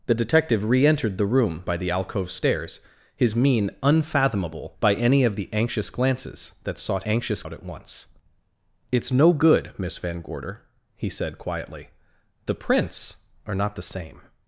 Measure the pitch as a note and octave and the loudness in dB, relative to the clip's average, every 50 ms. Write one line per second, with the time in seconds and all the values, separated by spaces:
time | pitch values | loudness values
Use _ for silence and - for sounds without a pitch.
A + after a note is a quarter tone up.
0 | _ - A#2 G#2+ A#2 - - D#3+ D#3 - A#2+ G2+ G#2 G#2+ B2 B2+ C3+ D3+ D#3 C#3+ | _ 0 0 0 2 4 4 2 4 4 0 0 2 2 4 4 6 4 4 2
1 | - G#2+ F#2+ F#2 G#2 G2 A#2 C3 A#2+ F#2 D#2+ E2+ F#2 - F2 E2+ F2+ F2 F2 F#2 | 0 -2 0 0 0 2 4 2 2 2 -2 -4 -4 -4 -4 -2 -2 -2 -2 -2
2 | F#2+ - - G#2 F#2 F2 - - - C#3 G#2+ D#2 D#2 - - - _ - _ _ | -4 -2 -4 -4 -4 -4 -4 -2 0 0 0 0 -4 -8 -12 -14 _ -20 _ _
3 | _ _ _ _ B2+ A2+ G#2 A#2 B2+ C#3+ C3 A2+ G2+ G2 - - - C#3 D#3 D#3+ | _ _ _ _ 0 2 4 4 4 4 4 4 2 -2 -2 0 2 4 4 4
4 | D3+ - - C#3 C3+ C3 - G2+ F2 D#2+ - D#2 C2+ D#2 - - - G#2 G#2 F2+ | 2 0 0 0 0 2 0 0 -4 -4 -6 -8 -10 -12 -6 0 2 2 2 4
5 | A#2+ A#2+ C#3 C#3 C3 A2+ G2+ G2+ F#2+ - - G#2+ A#2 A#2+ - A2+ G2+ - - - | 4 4 4 4 4 2 0 -2 -6 -4 -2 -2 -2 0 -2 -4 -4 -4 -2 0
6 | B2+ C3 B2+ - - - - - - - - _ _ G#2 - - - - G2+ F#2+ | 0 0 0 -2 -4 -8 -8 -8 -10 -10 -10 _ _ -6 -6 -4 -4 -2 -2 -2
7 | - A2 G#2+ A#2+ - - G#2+ - - D#2+ E2 - - F2+ D#2+ - - - - - | -2 0 -2 -2 0 -2 -4 -4 -4 -8 -10 -10 -10 -12 -12 -10 -10 -10 -10 -10
8 | - - - - _ _ _ _ _ _ _ _ _ _ _ _ _ _ - A#2+ | -12 -18 -20 -20 _ _ _ _ _ _ _ _ _ _ _ _ _ _ -2 0
9 | - - C3 B2+ D3 E3+ E3+ C#3+ D#3 E3 C3+ F2 - - - - F#2 E2+ - - | 0 2 4 6 6 6 6 6 6 6 6 4 2 -4 -8 -6 -4 -4 -4 -4
10 | - F2 E2+ E2+ D#2+ D#2 D#2+ C#2+ - E2+ G2+ - _ _ _ _ _ _ _ _ | -6 -6 -6 -6 -8 -8 -8 -8 -8 -10 -12 -12 _ _ _ _ _ _ _ _
11 | - G2 - - F2+ D#2+ D2+ - - F2 E2+ E2+ C2 - D#2 D2 C#2+ - _ _ | -6 -6 -2 -2 -4 -4 -6 -6 -6 -6 -4 -4 -6 -8 -12 -14 -14 -16 _ _
12 | _ _ _ _ _ _ _ _ _ - D3+ - - - B3 C4 B2+ F2 - - | _ _ _ _ _ _ _ _ _ -6 -6 -4 -2 0 0 0 0 -2 -4 -4
13 | - - - - _ _ _ - _ - G2+ F#2+ G2+ G#2 - - - - - F#2 | -4 -6 -8 -14 _ _ _ -16 _ -6 -2 -2 -2 -2 -4 -6 -6 -6 -6 -6
14 | F2 D2 - - - - _ _ _ | -8 -10 -16 -20 -20 -20 _ _ _